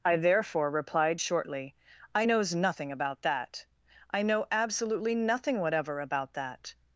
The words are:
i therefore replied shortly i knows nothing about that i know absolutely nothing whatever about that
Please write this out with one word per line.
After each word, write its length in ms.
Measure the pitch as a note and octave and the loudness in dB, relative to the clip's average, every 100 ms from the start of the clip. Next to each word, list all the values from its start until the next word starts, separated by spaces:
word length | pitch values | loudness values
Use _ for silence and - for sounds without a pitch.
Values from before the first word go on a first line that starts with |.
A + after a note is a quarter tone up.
i 120 | F3 | 2
therefore 560 | E3+ E3+ G3 - D#3+ D3 | 4 4 4 2 -2 0
replied 500 | D3+ C#3+ E3 D#3 E3+ | -2 0 2 2 0
shortly 560 | - E3+ - C#3 C3+ _ _ - - G#3+ | 0 -2 -2 -8 -10 _ _ -20 -6 0
i 80 | |
knows 320 | A3+ A3+ F#3+ | 2 2 2
nothing 360 | E3+ F#3 D#3+ C#3+ | 2 0 0 -8
about 320 | C3+ C#3 C3+ | -4 -4 -2
that 420 | E3 C#3 B2 - - _ _ - - | -2 -2 -4 -12 -18 _ _ -20 -4
i 100 | G3+ | -2
know 260 | G#3+ G#3+ A3 | 2 0 2
absolutely 640 | G#3+ A3+ - A3+ G#3 A3+ | 0 0 -2 -2 -2 0
nothing 440 | A#3 A3+ A#3+ D4+ A#3+ | 0 0 0 0 0
whatever 420 | D#3+ D#3 D3+ C#3+ | 2 0 -2 -6
about 340 | C#3+ C#3+ C3+ | -2 -4 -4
that 400 | D3 C3 - - - _ | -6 -8 -10 -18 -20 _